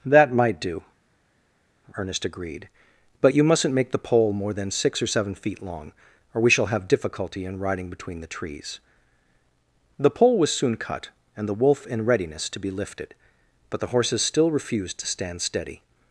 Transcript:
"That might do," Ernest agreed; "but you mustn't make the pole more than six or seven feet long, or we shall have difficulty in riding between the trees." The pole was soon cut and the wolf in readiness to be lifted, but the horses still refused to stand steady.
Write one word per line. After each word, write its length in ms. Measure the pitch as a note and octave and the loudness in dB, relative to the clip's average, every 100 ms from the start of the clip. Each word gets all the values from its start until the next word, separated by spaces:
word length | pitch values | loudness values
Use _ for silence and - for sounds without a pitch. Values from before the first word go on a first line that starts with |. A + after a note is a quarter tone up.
"That 280 | C3 D3 C#3+ | 8 8 8
might 260 | B2 A#2+ F#2+ | 4 2 0
do," 240 | F#2 E2+ _ _ _ _ _ _ _ _ _ _ _ | -8 -8 _ _ _ _ _ _ _ _ _ _ _
Ernest 320 | - F#2+ F2+ G2 | -8 -6 -4 -6
agreed; 420 | F2 E2+ D2+ - _ _ _ _ _ | -6 -10 -10 -16 _ _ _ _ _
"but 120 | C3+ | 4
you 100 | C#3+ | 6
mustn't 300 | D3+ E3 D#3+ | 4 4 2
make 180 | C3 B2 | 0 0
the 120 | - | -4
pole 300 | - A#2+ A2 | 2 4 4
more 180 | G2+ G2+ | 0 -4
than 180 | G2+ G2 | -4 -4
six 320 | - C#3 - | -2 -2 -2
or 40 | A#2 | -2
seven 280 | A#2+ G2+ | -2 -2
feet 280 | F#2+ G#2+ F2+ | -4 -6 -8
long, 320 | G2 E2 D#2 _ _ _ _ | -10 -12 -14 _ _ _ _
or 80 | A#2 | 2
we 80 | A#2 | 4
shall 160 | A#2 G2 | 4 2
have 200 | G#2+ F#2+ | -2 0
difficulty 600 | C3+ G#2 - F#2 G2 F#2 | 0 0 -6 -8 -6 -10
in 120 | F#2+ | -6
riding 300 | F#2+ F#2+ F2+ | -4 -4 -6
between 320 | F2 - E2+ | -12 -12 -12
the 60 | E2 | -12
trees." 540 | - F2 D2 - - _ _ _ _ _ _ _ _ _ _ _ - | -10 -10 -10 -14 -16 _ _ _ _ _ _ _ _ _ _ _ 0
The 120 | C#3 | 0
pole 280 | - B3 A#3 | 6 4 6
was 140 | D3+ | 2
soon 240 | - B2+ A2 | 0 -2 -2
cut 320 | - D2 - _ _ | -6 -8 -10 _ _
and 140 | - G#2 | -8 -6
the 80 | G#2 | 2
wolf 300 | C3+ C#3+ - | 2 2 -2
in 180 | A#2 | -4
readiness 460 | A2 A#2 E2 D#2 - | 0 0 0 -8 -10
to 100 | - | -6
be 100 | G2 | -8
lifted, 440 | F#2+ G2 - - - _ _ _ _ _ | -6 -8 -10 -14 -16 _ _ _ _ _
but 100 | - | -6
the 160 | G#2 B2 | 0 0
horses 240 | A2+ A#2 | 0 -2
still 320 | - D3+ E3 | 0 2 2
refused 480 | D3 - A2+ F2+ - | 0 -2 -4 -4 -8
to 60 | - | -8
stand 340 | - F2+ F2 | -6 -8 -6
steady. 420 | - G2 D#2+ D#2 _ _ _ | -6 -6 -8 -16 _ _ _